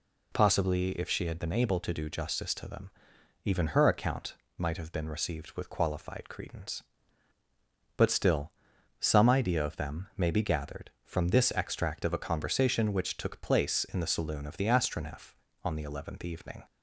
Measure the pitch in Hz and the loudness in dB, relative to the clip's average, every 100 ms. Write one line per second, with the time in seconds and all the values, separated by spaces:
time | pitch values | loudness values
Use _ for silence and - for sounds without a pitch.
0 | _ _ _ - 104 - 92 92 92 - | _ _ _ 4 4 6 2 2 0 -2
1 | 87 - 85 82 82 101 123 90 - 76 | -4 -2 -2 -2 -2 0 2 0 0 -4
2 | 78 - 76 - 87 - 85 80 92 _ | -4 -4 -6 -6 -6 -6 -8 -10 -12 _
3 | - - _ _ - 87 80 143 143 - | -20 -20 _ _ 0 2 4 6 4 4
4 | - 76 - - _ - 87 80 78 80 | -2 -4 -8 -14 _ -4 -2 -2 -4 -4
5 | 78 76 - 80 78 - - - 80 76 | -4 -4 -6 -6 -8 -10 -8 -2 -2 -2
6 | - - - - - - - - _ _ | -8 -12 -10 -12 -10 -10 -10 -12 _ _
7 | _ _ _ _ _ _ _ _ _ - | _ _ _ _ _ _ _ _ _ 2
8 | 113 - 95 76 73 _ _ _ _ _ | 2 4 2 2 -2 _ _ _ _ _
9 | - 107 117 135 101 82 73 - 71 76 | 4 6 8 6 2 0 0 -2 -4 -4
10 | 95 - 87 92 110 76 69 - - _ | -6 0 2 2 2 0 -2 -10 -14 _
11 | _ - 87 117 - - - - 80 78 | _ 0 4 4 4 0 -4 -2 -2 0
12 | 82 85 - 78 - - 131 - 107 98 | -2 -2 -2 -2 0 0 2 2 0 0
13 | - - - - - 127 73 - - 95 | -2 -6 -6 -8 0 2 2 -2 -2 -2
14 | 82 - 78 76 73 - 101 123 - - | 0 0 -2 -2 -6 -2 2 2 2 -4
15 | 76 - - _ _ _ 90 78 73 73 | -6 -10 -18 _ _ _ -4 -4 -4 -6
16 | 71 80 87 82 - - - _ | -8 -6 -6 -6 -8 -12 -14 _